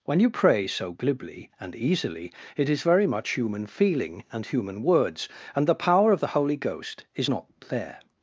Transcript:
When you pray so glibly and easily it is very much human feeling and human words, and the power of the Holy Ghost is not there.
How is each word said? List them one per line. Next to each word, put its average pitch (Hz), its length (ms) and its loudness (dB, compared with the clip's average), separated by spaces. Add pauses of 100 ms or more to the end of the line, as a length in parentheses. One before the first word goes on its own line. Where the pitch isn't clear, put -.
When 147 160 0
you 226 120 4
pray 113 340 4
so 92 280 -6
glibly 90 680 -4
and 92 160 -10
easily 104 560 -2 (240)
it 139 140 0
is 147 140 0
very 180 220 4
much 110 260 -2
human 107 360 -2
feeling 107 640 0
and 113 160 -6
human 101 340 -2
words, 123 460 2 (300)
and 147 100 2
the 160 80 4
power 196 380 4
of 170 100 0
the 143 80 -2
Holy 147 280 0
Ghost 85 580 -8
is - 160 -2
not - 180 -2 (220)
there. 98 320 -6 (240)